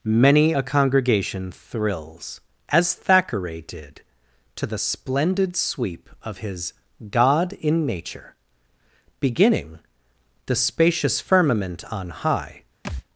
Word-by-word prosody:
Many 140 +8 +5
a 140 -4 0
congregation 130 -9 +1
thrills, 85 -7 -6 0.3
as 170 +3 +4
Thackeray 100 - +1
did, 75 -1 -14 0.5
to - - -4
the - - -6
splendid 180 +7 -1
sweep 110 - -3
of 110 -4 -9
his 90 -5 -7 0.4
"God 140 - +3
in 160 -2 0
Nature," 95 - -7 0.8
beginning, 135 - +1 0.7
"The 125 - -1
spacious 165 +8 +2
firmament 110 - +1
on 95 -5 -7
high." - - -4
125 Hz, 100 wpm, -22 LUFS, 95-160 Hz, 0.8 s, Many